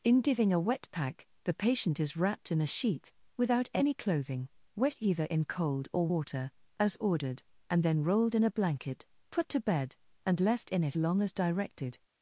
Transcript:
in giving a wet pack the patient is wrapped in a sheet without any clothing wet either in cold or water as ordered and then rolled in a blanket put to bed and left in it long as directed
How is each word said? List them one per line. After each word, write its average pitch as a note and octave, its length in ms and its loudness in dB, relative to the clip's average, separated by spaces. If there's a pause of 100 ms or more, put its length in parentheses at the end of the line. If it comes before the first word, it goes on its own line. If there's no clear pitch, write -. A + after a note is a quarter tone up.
in A#3+ 180 6
giving A#3 300 2
a F3 80 4
wet G#3+ 320 -2
pack D3+ 360 -6 (160)
the E3+ 100 -2
patient G3+ 460 0
is D3+ 180 -2
wrapped G3 340 -2
in D#3+ 80 2
a D#3 60 2
sheet - 480 -2 (240)
without A#3+ 340 0
any C#4 220 2
clothing C3+ 560 -2 (260)
wet C4 240 0
either F3 260 0
in D#3+ 180 0
cold C#3+ 500 -2
or F3 140 0
water C#3+ 420 -2 (300)
as G#3 160 2
ordered D3+ 480 -2 (260)
and E3+ 140 2
then D#3+ 180 2
rolled G#3+ 320 2
in A3 100 2
a A3+ 60 2
blanket D#3 560 -2 (240)
put - 200 -2
to C#4 100 0
bed D3 380 -2 (280)
and F3+ 140 2
left G#3+ 320 0
in F3+ 100 0
it D3+ 160 -2
long E3+ 240 0
as G3+ 100 -2
directed E3+ 680 -4 (240)